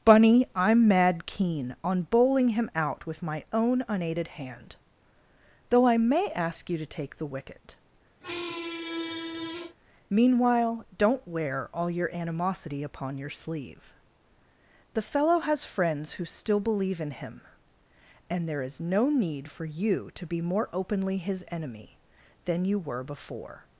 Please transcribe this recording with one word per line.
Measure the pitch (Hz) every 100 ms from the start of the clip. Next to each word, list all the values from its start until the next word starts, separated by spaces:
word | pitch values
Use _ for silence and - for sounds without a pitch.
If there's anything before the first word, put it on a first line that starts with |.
Bunny, | - 220 226 240 254
I'm | 185 185 233 226
mad | 185 180 170 -
keen | - 180 156 123 -
on | 180 185 165
bowling | 233 254 269 254
him | 214 226
out | 160 151 -
with | - 156
my | 165 151 -
own | 220 233 254 254
unaided | 202 165 160 165
hand, | - 131 113 104 - _ _ _ _ _ _ _ _ _
though | 240
I | 247 233
may | 226 302 403
ask | - 170 - -
you | 165
to | 156
take | - 139 -
the | 147
wicket. | 135 - - - - _ _ _ _ 370 349 349 339 339 330 330 330 330 330 330 330 330 339 339 _ _ _ _
Meanwhile, | 202 254 240 247 240 233 233 - -
don't | 208 262
wear | - 165 151 135 120
all | 165 170
your | 175 175
animosity | 175 170 165 180 180 151 143
upon | 143 - 135 139
your | 143
sleeve; | - - 160 113 - - _ _ _ _ _ _ _ _ _ _
the | 220 -
fellow | 285 302 339
has | 302 302
friends | - - 170 147 151 -
who |
still | 170 - - 208
believe | 208 208 190 170
in | 147
him; | 135 117 120 - _ _ _ _ _ _ - _
and | 170 165
there | 147
is | 131 -
no | 165 190 269
need | 294 175 143 143
for | -
you | 160 156 214 160 101
to | - 165
be | 170
more | 170 190 226
openly | 185 190 196 190 190
his | 175 185 -
enemy | 170 151 107 - _ _ _ _ _ -
than | 170
you | 185 202
were | 156 123
before." | 131 143 - 120 67 76 _